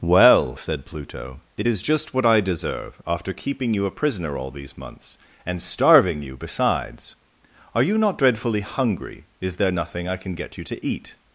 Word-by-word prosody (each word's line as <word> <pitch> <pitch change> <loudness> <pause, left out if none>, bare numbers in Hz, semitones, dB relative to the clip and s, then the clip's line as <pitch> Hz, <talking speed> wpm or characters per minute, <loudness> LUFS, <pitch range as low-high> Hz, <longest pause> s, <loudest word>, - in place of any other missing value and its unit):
"Well," 90 +2 +7
said 70 -3 -5
Pluto, 65 -4 -9 0.2
"it 105 +3 0
is 110 -6 +1
just 155 -1 +1
what 130 -2 +2
I 110 -2 +6
deserve 90 -4 -3
after 85 +3 -2
keeping 130 +1 -3
you 100 -2 +1
a - - 0
prisoner 90 - -2
all 65 0 -5
these 70 -1 -10
months, - - -8 0.3
and 90 -1 -3
starving 75 - +5
you 65 -2 -9
besides. - - -2 0.6
Are 115 - +3
you 205 +10 +2
not 210 -3 +2
dreadfully 120 -5 +2
hungry, 105 -1 -3
is 95 -1 -3
there 95 0 +2
nothing 85 0 -3
I 90 0 -2
can 95 -2 -7
get 90 - -8
you - - -8
to - - -6
eat?" - - -4
95 Hz, 185 wpm, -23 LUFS, 85-120 Hz, 0.6 s, Well